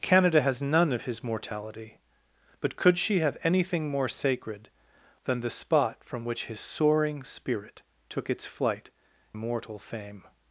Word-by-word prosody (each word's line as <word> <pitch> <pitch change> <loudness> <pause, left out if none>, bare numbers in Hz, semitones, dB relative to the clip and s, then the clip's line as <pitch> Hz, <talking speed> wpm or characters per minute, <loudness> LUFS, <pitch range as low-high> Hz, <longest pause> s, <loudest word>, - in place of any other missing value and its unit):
Canada 180 -4 +6
has 135 0 +2
none 155 +3 +4
of 120 - -3
his 115 -3 -4
mortality. 110 -1 -7 0.6
But - - -3
could 180 -1 +5
she 190 +1 +3
have 150 -3 0
anything 170 -2 +1
more 140 -2 0
sacred 110 -5 -2 0.6
than 125 -2 -1
the 120 - -2
spot - - +2
from 120 -1 -8
which 120 0 -3
his 115 -2 -6
soaring 150 -1 +3
spirit - - -3 0.2
took - - -6
its - - -1
flight - - -3 0.4
immortal 110 -1 -6
fame? 100 -2 -11
130 Hz, 150 wpm, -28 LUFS, 110-155 Hz, 0.6 s, Canada